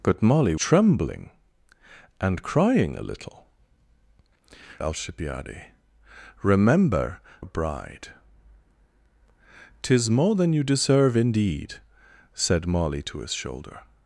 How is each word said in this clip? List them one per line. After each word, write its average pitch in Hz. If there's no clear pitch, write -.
But -
Molly 113
trembling 78
and 95
crying 156
a -
little. -
"Alcibiade. -
"Remember 101
a -
bride."" 76
'Tis 120
more 160
than 175
you 147
deserve, 135
indeed," 107
said 87
Molly 80
to -
his -
shoulder. -